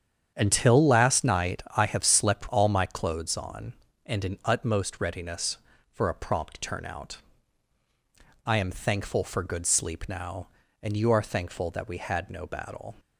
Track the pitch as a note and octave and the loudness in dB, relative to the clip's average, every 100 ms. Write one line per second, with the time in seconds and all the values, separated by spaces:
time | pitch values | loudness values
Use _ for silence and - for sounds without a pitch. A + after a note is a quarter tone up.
0 | _ _ _ - G#2 - B2 B2 D#3 A#2 | _ _ _ -2 2 4 8 8 8 6
1 | B2 - C3+ F2+ F2 - - - G#2 G#2 | 6 4 2 0 0 -4 -4 0 0 2
2 | - - G#2 G2+ - G#2 G#2 F#2+ F#2 - | 4 4 4 0 0 2 4 4 0 -2
3 | F#2 E2 D#2+ - - G#2 A2 - _ _ | -4 -4 -4 -6 -8 -10 -12 -14 _ _
4 | - G#2 F#2+ G2 - A2+ A#2 G#2 F#2 - | -6 -4 -4 -4 0 0 2 0 -2 -4
5 | F2+ F#2 E2+ E2+ - - _ _ _ - | -4 -4 -10 -6 -6 -6 _ _ _ -2
6 | G2 - - E2+ D#2 - - F2 E2 C#2+ | -2 -2 -2 -2 -2 -10 -8 -8 -8 -12
7 | C#2+ - _ _ _ _ _ _ _ _ | -12 -16 _ _ _ _ _ _ _ _
8 | _ _ - _ - A2 F#2 - - G2+ | _ _ -20 _ 0 0 0 -2 -2 -2
9 | - A2 F2+ - F2 F2 F2+ - E2 E2 | 0 -2 0 -4 -4 -4 0 0 -2 -8
10 | - F2+ F2+ F#2 - _ _ _ G#2+ G#2 | -8 -8 -8 -10 -12 _ _ _ -4 0
11 | A2+ A2 - G2+ F2 - F2 F#2 F#2 F2 | 4 2 2 -6 -6 -6 -6 -6 -8 -10
12 | - F2+ E2+ E2+ F2 - - - G#2 - | -4 -4 -4 -12 -10 -10 -10 -12 -14 -16
13 | _ | _